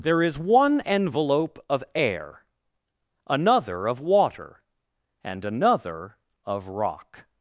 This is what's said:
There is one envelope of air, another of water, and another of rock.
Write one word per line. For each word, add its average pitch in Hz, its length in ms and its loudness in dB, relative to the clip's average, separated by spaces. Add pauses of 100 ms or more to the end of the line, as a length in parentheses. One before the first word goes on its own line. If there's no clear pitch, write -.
There 165 220 2
is 156 160 -2
one 262 460 4
envelope 156 840 0
of 135 120 0 (120)
air, 87 500 -4 (800)
another 139 640 0
of 120 120 -2
water, 156 640 0 (640)
and 95 200 -8
another 104 760 -2 (260)
of 98 220 -6
rock. 104 580 -6 (160)